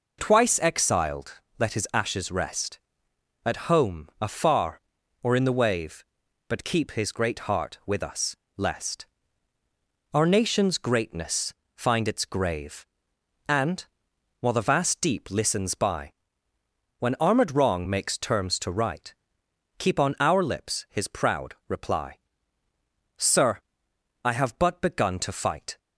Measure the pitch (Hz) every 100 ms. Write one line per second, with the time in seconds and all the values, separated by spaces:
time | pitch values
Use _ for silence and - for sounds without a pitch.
0 | _ _ - 214 240 - 165 - - 98
1 | 78 71 - - _ - 113 110 - 117
2 | 101 98 90 90 78 - - - _ _
3 | _ _ _ _ 117 117 - 165 113 82
4 | 76 _ 107 - 165 131 82 - _ _
5 | _ _ 123 123 131 123 113 90 78 -
6 | _ _ _ _ _ 113 - 175 143 -
7 | 104 - 117 110 - 98 73 - - 101
8 | 73 - - - _ - 92 78 - -
9 | - _ _ _ _ _ _ _ _ _
10 | _ 147 165 202 226 - 196 - 117 117
11 | 113 82 80 - - - _ - 123 113
12 | 110 - - 95 92 78 73 - - _
13 | _ _ _ _ - 143 139 180 - _
14 | _ _ _ _ 123 113 104 147 175 -
15 | 170 107 - 98 107 98 92 - 107 80
16 | 73 _ _ _ _ _ _ _ _ _
17 | 120 131 165 240 202 135 131 90 90 98
18 | - - - 110 92 - - 90 110 78
19 | - _ _ _ _ _ _ _ 190 175
20 | 139 - 143 190 165 90 - - - -
21 | - - 127 85 65 - _ 92 - 87
22 | 69 - _ _ _ _ _ _ _ _
23 | _ _ - 175 131 101 _ _ _ _
24 | _ _ 123 117 131 - 175 - - -
25 | 104 90 - - 101 76 - - _